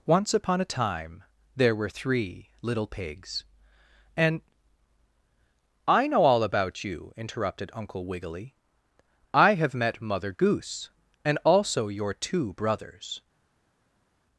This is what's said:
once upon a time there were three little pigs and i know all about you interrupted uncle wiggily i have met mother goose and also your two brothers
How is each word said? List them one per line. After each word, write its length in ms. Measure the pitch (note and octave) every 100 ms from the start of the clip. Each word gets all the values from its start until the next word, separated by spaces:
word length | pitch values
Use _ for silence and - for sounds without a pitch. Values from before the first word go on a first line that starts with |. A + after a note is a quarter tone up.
| -
once 260 | F3 G#3
upon 260 | G#3+ - F3+
a 140 | F#3
time 500 | - A2 E2 D#2+ F2 _ _ _
there 200 | C3 B2
were 140 | G#2+ G#2
three 640 | - C3 B2+ F#2+ F#2 - _
little 260 | A2+ A2 G#2+
pigs 580 | - E2+ D2+ - - - _ _ _ _ _ _
and 280 | - D#3+ D#3+ _ _ _ _ _ _ _ _ _ _ _ _ _ _ -
i 180 | G3 C#4+
know 160 | C#4
all 200 | D3+ A#2+
about 420 | G#2+ G#2 F#2 -
you 300 | G#2+ E2+ F#2 -
interrupted 540 | A2+ - G2 - F#2+
uncle 320 | A#2 G#2 F#2+
wiggily 500 | F2+ F#2 F2 E2+ B2+ _ _ _ _ _ _ _ _
i 220 | C#3 F3+
have 180 | G3 D3+
met 300 | B2+ A#2 -
mother 300 | A2 G2 G2
goose 580 | F#2 G3+ F3+ - - - _ _ _
and 140 | D3+ D3 D#3+
also 420 | F#3+ G#3 - G#2
your 240 | G2+ G2+
two 400 | F#2+ - F#3 A#2
brothers 720 | F2 G#2+ G#2 - - - - _ _ _ _ _ _ _ _ _ _ _